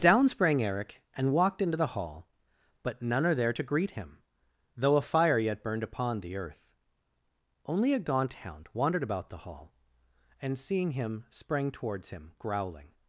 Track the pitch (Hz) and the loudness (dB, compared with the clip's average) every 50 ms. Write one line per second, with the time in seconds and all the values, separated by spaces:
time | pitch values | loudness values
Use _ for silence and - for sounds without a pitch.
0 | 175 170 196 240 277 262 - - 190 160 151 135 113 101 95 98 104 - - - | 8 8 8 8 6 4 4 4 2 4 4 4 2 0 0 -2 -6 -8 -14 -20
1 | _ _ _ - 131 135 135 160 180 196 196 - 202 175 165 160 160 135 - 107 | _ _ _ 0 0 2 4 4 2 2 2 0 -2 -2 0 0 -2 -2 -2 -6
2 | 90 78 76 82 - _ _ _ _ _ _ _ _ _ _ _ _ 127 - _ | -6 -6 -8 -14 -16 _ _ _ _ _ _ _ _ _ _ _ _ -8 -6 _
3 | 120 117 120 131 156 175 160 127 117 117 120 - 139 123 143 156 190 196 - 131 | -4 -2 0 2 2 2 2 2 2 0 0 -2 -4 -2 0 0 0 -2 -6 -8
4 | 87 73 71 _ _ _ _ _ _ _ _ _ _ _ _ 120 127 139 147 147 | -10 -10 -16 _ _ _ _ _ _ _ _ _ _ _ _ 0 2 4 4 4
5 | 139 - - 160 170 165 139 117 110 110 104 - - 113 110 113 113 - - - | 2 2 2 4 4 4 4 2 2 0 -2 -2 -4 -4 -2 -2 -4 -6 -4 -4
6 | 123 120 117 104 87 87 92 98 92 78 - _ _ _ _ _ _ _ _ _ | -2 -2 -2 -4 -6 -6 -8 -6 -8 -8 -10 _ _ _ _ _ _ _ _ _
7 | _ _ _ _ _ _ _ _ _ _ _ _ _ - 160 190 233 277 285 247 | _ _ _ _ _ _ _ _ _ _ _ _ _ -4 -2 0 2 2 0 0
8 | 165 151 135 131 135 131 - - - 90 78 78 80 - _ 110 131 160 165 175 | 0 0 0 0 0 -2 -4 -10 -12 -14 -12 -14 -18 -10 _ 0 0 0 0 0
9 | 139 104 104 92 85 _ - 90 - 92 80 71 76 - _ _ _ _ _ _ | -2 -2 -4 -4 -6 _ -14 -14 -12 -12 -14 -14 -16 -20 _ _ _ _ _ _
10 | _ _ _ _ _ _ _ _ - 135 135 131 - - 196 185 180 170 131 135 | _ _ _ _ _ _ _ _ -6 -6 -4 -4 -4 -2 -2 0 0 0 -2 -2
11 | 120 110 110 110 - _ - - - - 151 143 139 139 131 - - 113 104 95 | -2 -2 -4 -6 -8 _ -16 -16 -4 -2 -2 0 0 -2 -4 -4 -4 -4 -4 -4
12 | - - 98 85 78 80 - _ - 110 101 101 98 92 82 73 73 78 _ _ | -8 -10 -12 -12 -14 -16 -18 _ -6 -4 -2 -2 -2 -4 -6 -12 -16 -20 _ _
13 | _ | _